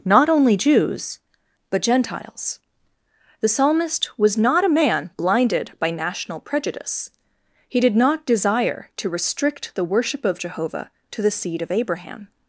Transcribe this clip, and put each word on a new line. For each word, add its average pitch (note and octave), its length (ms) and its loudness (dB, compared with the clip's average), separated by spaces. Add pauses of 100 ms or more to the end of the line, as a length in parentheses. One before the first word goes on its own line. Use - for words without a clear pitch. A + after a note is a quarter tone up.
Not A#3 240 6
only C4+ 280 4
Jews, F#3+ 600 0 (500)
but F#3+ 140 -2
Gentiles. - 760 -2 (840)
The A3 60 2
psalmist D#4 680 0
was G#3 200 4
not C#4 280 4
a F#4+ 60 2
man G3 480 2
blinded F#3+ 600 0
by E3 120 0
national E3+ 500 -6
prejudice, - 720 -6 (580)
he B3 120 0
did A3 160 4
not C4 300 2
desire A3 680 0
to G3 140 -6
restrict - 680 -4
the F3+ 80 0
worship A3 420 -2
of F3+ 140 -2
Jehovah - 500 -8 (220)
to A3 100 -6
the G#3 80 2
seed E3+ 320 -4
of E3 80 -6
Abraham. F#3 600 -6 (180)